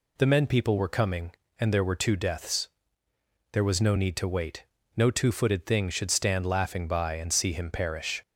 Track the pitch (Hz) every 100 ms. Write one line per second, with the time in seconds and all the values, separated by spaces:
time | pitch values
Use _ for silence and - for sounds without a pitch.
0 | _ - 131 143 143 123 113 101 95 -
1 | 104 87 85 _ _ _ 113 101 92 92
2 | - 98 92 85 - - - _ _ _
3 | _ _ _ _ _ 107 101 92 107 98
4 | 95 82 95 90 80 - _ _ _ -
5 | 120 - 127 - 117 98 - 110 95 -
6 | 92 - 104 95 92 95 92 92 82 85
7 | 82 80 82 - 98 82 85 - 85 80
8 | - - _